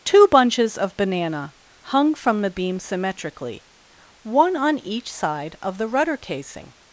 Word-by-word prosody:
Two 405 +1 +9
bunches 245 -4 +5
of 195 0 -4
banana 170 -7 -3 0.3
hung 285 +3 +2
from 235 -7 0
the 195 -1 -1
beam 185 0 -4
symmetrically, 180 - -7 0.6
one 305 +11 +3
on 295 -1 +1
each 230 +3 -7
side 150 +1 -5
of 190 -1 -6
the 220 - -3
rudder 290 +6 0
casing. 135 - -11
200 Hz, 145 wpm, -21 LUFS, 180-270 Hz, 0.6 s, Two